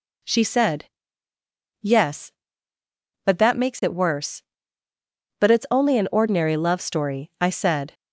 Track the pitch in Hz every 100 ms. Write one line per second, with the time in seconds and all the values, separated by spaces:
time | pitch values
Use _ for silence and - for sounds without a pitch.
0 | _ _ - 233 220 240 214 151 - _
1 | _ _ _ _ _ _ _ _ 202 226
2 | 151 147 - _ _ _ _ _ _ _
3 | _ _ - 175 220 240 254 - 185 175
4 | 180 147 - - _ _ _ _ _ _
5 | _ _ _ _ 202 233 - 254 285 254
6 | 190 214 220 185 160 156 170 180 - 156
7 | 143 135 151 _ 180 - 185 151 139 _
8 | _